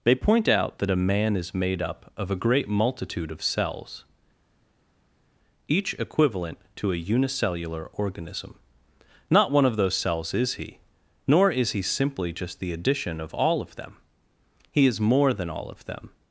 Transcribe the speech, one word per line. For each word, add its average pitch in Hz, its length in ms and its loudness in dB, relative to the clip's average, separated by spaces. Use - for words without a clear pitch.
They 123 120 6
point 220 340 2
out 98 300 0
that 95 100 0
a 92 160 2
man 104 300 2
is 90 180 -4
made 92 280 0
up - 360 -8
of 95 140 -4
a 98 40 2
great 117 320 2
multitude 104 640 -2
of 80 120 -10
cells, - 600 -4
each 190 280 -2
equivalent 104 640 0
to 98 140 0
a 85 120 -2
unicellular 90 920 -2
organism. - 640 -6
Not 190 220 4
one 139 140 6
of 113 100 2
those 98 200 2
cells 82 380 -2
is 120 220 0
he, - 240 -12
nor 175 240 6
is 127 200 -2
he 101 100 -2
simply 95 520 -2
just - 260 -8
the 90 140 -4
addition 87 480 -2
of 80 120 -8
all 151 280 0
of - 140 -12
them. - 220 -14
He 143 140 6
is 107 160 2
more 127 320 4
than 95 160 -4
all 78 200 -8
of - 160 -16
them. - 260 -12